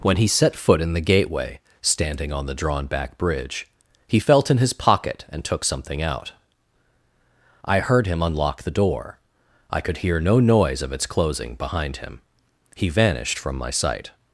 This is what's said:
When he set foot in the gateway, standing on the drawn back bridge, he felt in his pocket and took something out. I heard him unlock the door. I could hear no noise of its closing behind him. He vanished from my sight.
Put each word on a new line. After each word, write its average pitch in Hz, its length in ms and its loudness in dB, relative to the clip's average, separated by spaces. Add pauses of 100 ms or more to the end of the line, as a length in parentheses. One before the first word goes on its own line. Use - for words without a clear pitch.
When 95 160 2
he 110 100 4
set - 280 2
foot 82 260 4
in 82 120 -2
the 82 140 -2
gateway, 95 520 0 (220)
standing 73 520 -2
on 69 140 -4
the 67 80 -6
drawn 71 320 -4
back 67 320 -6
bridge, 67 500 -4 (380)
he 113 120 4
felt 139 320 4
in 139 80 4
his 127 140 2
pocket - 580 0
and 80 140 -10
took - 220 -4
something 71 360 -6
out. - 300 -4 (1300)
I 98 140 2
heard 123 280 2
him 85 140 0
unlock 76 420 -2
the 82 80 -4
door. 87 460 -2 (520)
I 76 120 -2
could 85 160 -4
hear 85 240 0
no 104 180 4
noise 98 420 4
of 67 120 -6
its - 120 -4
closing 62 500 -2
behind 71 420 -6
him. - 240 -14 (540)
He 90 140 -2
vanished 78 480 0
from 67 200 -6
my 62 140 -6
sight. - 400 -4 (220)